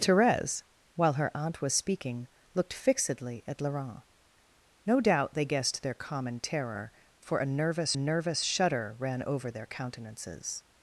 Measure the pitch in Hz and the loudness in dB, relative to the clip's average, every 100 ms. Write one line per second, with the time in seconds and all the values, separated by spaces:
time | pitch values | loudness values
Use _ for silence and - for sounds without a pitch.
0 | - 185 233 160 - - _ _ _ - | 6 8 8 4 0 -6 _ _ _ 2
1 | 165 139 147 143 156 160 139 - - 190 | 2 4 0 -2 -6 -2 0 0 0 -2
2 | 131 120 123 _ _ 185 170 - - 262 | -4 -6 -10 _ _ -4 -2 2 2 2
3 | - 131 123 117 - 139 143 143 135 104 | 0 -4 -6 -8 -8 -4 -2 -2 -6 -12
4 | - _ _ _ _ _ _ _ 196 254 | -20 _ _ _ _ _ _ _ 2 4
5 | 220 156 131 156 143 143 131 - 135 120 | 6 4 2 -2 0 0 0 -2 -6 -6
6 | - 143 127 120 - 156 123 104 107 - | -8 -6 -4 -6 -4 -4 -4 -6 -10 -14
7 | _ _ - 165 139 139 156 165 156 139 | _ _ -4 -2 0 2 0 0 0 0
8 | 143 160 170 151 - - 180 131 104 113 | 2 0 0 -2 -2 2 2 2 -4 -4
9 | 131 127 - 139 123 113 113 - 127 117 | -4 -2 -2 -2 -4 -8 -10 -8 -8 -8
10 | 110 107 - 80 - - _ _ | -14 -12 -10 -10 -8 -10 _ _